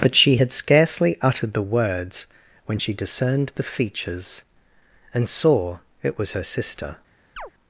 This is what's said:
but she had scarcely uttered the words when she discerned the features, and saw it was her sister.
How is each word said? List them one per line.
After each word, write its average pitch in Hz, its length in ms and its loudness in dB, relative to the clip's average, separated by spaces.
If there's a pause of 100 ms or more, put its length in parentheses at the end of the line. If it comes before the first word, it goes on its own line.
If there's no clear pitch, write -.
but 135 140 2
she 135 220 6
had 120 140 4
scarcely 160 680 2
uttered 123 320 0
the 107 100 -2
words 98 640 -2 (380)
when 110 160 -2
she 107 140 -4
discerned 131 640 -2
the - 80 -4
features, - 800 -6 (720)
and 120 160 0
saw 92 500 2 (260)
it 135 120 -2
was 104 180 -4
her 92 120 -4
sister. - 540 -4 (720)